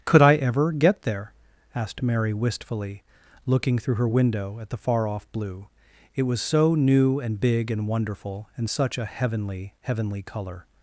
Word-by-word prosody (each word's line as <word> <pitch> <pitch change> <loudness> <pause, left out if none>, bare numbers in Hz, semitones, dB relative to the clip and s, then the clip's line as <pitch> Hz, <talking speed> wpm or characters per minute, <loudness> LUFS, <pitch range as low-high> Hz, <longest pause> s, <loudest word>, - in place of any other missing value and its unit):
"Could 160 -3 +8
I 145 +1 +10
ever 140 +3 +1
get 165 +6 +4
there?" 105 -3 -4 0.4
asked 115 -4 -5
Mary 115 -3 0
wistfully, 105 -3 -4 0.4
looking 130 -1 +2
through 120 +2 -1
her 120 +2 +1
window 110 -4 +1
at 110 -2 -13
the 120 - -4
far 115 -1 0
off 105 0 -7
blue. 100 -3 -7 0.5
It 135 - +1
was 125 -4 -1
so 155 +4 +4
new 135 -2 +4
and 110 -6 -4
big 115 0 +1
and 105 -2 -2
wonderful 105 -2 -5
and 115 -2 -3
such 130 +4 -1
a 120 - -3
heavenly 105 -5 -4
heavenly 110 -5 -4
color. 95 -4 -10
115 Hz, 170 wpm, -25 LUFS, 105-130 Hz, 0.5 s, I